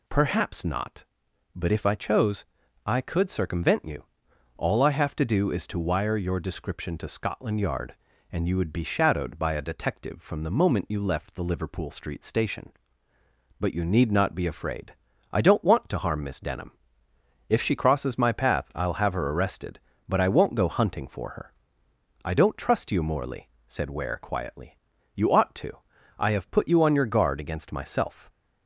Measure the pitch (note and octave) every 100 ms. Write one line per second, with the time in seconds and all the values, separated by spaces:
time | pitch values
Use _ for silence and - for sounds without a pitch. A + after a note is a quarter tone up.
0 | _ C#3+ D3+ G#3+ - - F2 B1+ - -
1 | _ _ _ _ _ F2+ E2+ G#2+ G2+ G#2+
2 | - D#4 A2 G2+ - _ _ _ - B2
3 | - E3+ G3 - F#2 F2 F2 A3 - C#2+
4 | - _ _ _ _ - E2+ G#2+ C#3+ C#3
5 | C#3+ - B2+ G2+ G2+ E2 - F2 E2 F2+
6 | G#2+ A2 F2+ F#2 F2+ - - - - E2
7 | D#2+ - F#2+ - A#2+ G#2+ F#2+ C2+ B1 -
8 | _ _ _ E2+ E2+ F#2 E2 E2+ D#2+ -
9 | D#3+ E2+ C2 D#2+ D#2+ D2+ D2 - C3+ -
10 | - - - D#2 D#2+ G#2+ F3+ A#2 - G#2
11 | G2 D#2 - - F2 D#2+ D#2+ - D2 -
12 | D2+ D2 - A2+ A2 - - _ _ _
13 | _ _ _ _ _ _ G#2 F2 E2+ A2
14 | A#2 G2+ G2+ F2 E2+ - D2+ A#1+ - -
15 | _ _ _ - B2+ G3+ E3+ A3+ - F2
16 | F2 D#2 C#2+ - D2 C2 - _ _ _
17 | _ _ _ _ _ A2 - - C3 C#3+
18 | C#3 B2 A#2+ A2 C3 D#2 - - F2+ E2
19 | G#2 F2+ C#2+ D#2 F#2+ - - - _ _
20 | - F#2+ F#2 B2 G3 A#2 F2 - G#2+ -
21 | C2 - A#1 - - _ _ _ _ _
22 | _ _ - F#2 G3+ - - A#3 - G2
23 | D#2 D2+ B1+ G1+ - _ _ - C#2 C#2+
24 | C2 A1+ - B1+ A#1+ - C2 _ _ _
25 | _ - G#2 F#3 - - - - _ _
26 | _ - G#2+ G#2 - - - E3+ D#3 C#3+
27 | B2 A2 D#2+ C#2+ D2+ D#2+ - D2 C#2 -
28 | - - - _ _ _